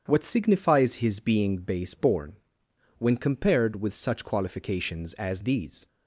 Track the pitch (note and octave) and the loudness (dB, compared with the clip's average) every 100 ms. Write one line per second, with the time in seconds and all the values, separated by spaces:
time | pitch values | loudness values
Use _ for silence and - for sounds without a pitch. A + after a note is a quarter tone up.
0 | - D3+ - A#3+ G#3+ F#3+ - D3 B2+ - | 2 0 2 0 2 2 4 4 4 2
1 | A#2 G2+ - A2 G2+ F#2 F2+ F#2 F2+ - | -2 0 0 2 2 -2 -4 -4 -6 0
2 | C3+ F2+ D2+ - _ _ _ _ _ _ | 0 0 -4 -18 _ _ _ _ _ _
3 | A#2 A#2+ C#3+ C3 G#3 D3 A2+ G#2+ G#2 - | 0 2 0 0 2 4 2 0 -4 -4
4 | - A#2 - G#2+ F#2+ - - F#2 - E2 | -4 -4 -2 -2 -2 -6 -4 -4 -4 -6
5 | E2 - F#2+ F#2+ G#2 C3 D2 - - _ | -8 -6 -6 -4 -2 -2 -4 -14 -18 _